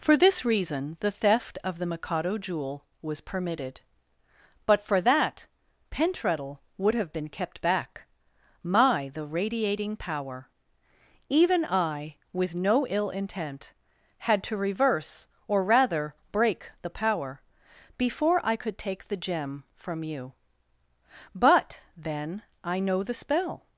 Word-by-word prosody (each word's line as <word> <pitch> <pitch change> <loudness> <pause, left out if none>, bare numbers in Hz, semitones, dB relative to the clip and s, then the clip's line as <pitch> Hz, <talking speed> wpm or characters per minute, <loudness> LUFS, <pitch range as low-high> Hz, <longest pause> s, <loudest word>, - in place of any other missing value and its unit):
For 305 -1 +7
this 370 -1 +6
reason 165 - -1
the 205 - +1
theft 210 +3 +2
of 185 -2 -4
the 180 - -3
Mikado 170 +3 -2
Jewel 145 -7 -5 0.2
was 155 -1 -5
permitted. 165 -8 -5 0.8
But 210 -1 +6
for 205 -2 +2
that, 255 +11 +3 0.5
Pentreddle 160 - -1 0.2
would 210 +4 +3
have 205 -9 -2
been 155 -2 -5
kept 150 - -8
back - - -1 0.6
my 195 - +4
the 155 0 -6
radiating 210 +5 -1
power. 135 -8 -7 0.8
Even 345 +4 +5
I, 155 - -1 0.2
with 185 -1 -2
no 210 +10 +3
ill 205 -1 -1
intent, 175 -8 -6 0.5
had 215 -4 +3
to 215 - -3
reverse, 200 - +1 0.2
or 200 -2 +3
rather 185 - +4 0.2
break, 220 -1 +1
the 175 - -7
power, 175 -11 -2 0.6
before 305 +8 +3
I 225 - +3
could 220 -3 -6
take 195 -2 -6
the 205 - -2
gem 145 -6 -5
from 165 -3 -7
you. 135 -5 -7 1.0
But, - - +5 0.2
then, 160 +5 -6 0.2
I 175 +1 -2
know 190 0 +1
the 240 +4 -4
spell." 330 +9 -2
190 Hz, 130 wpm, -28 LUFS, 155-220 Hz, 1.0 s, For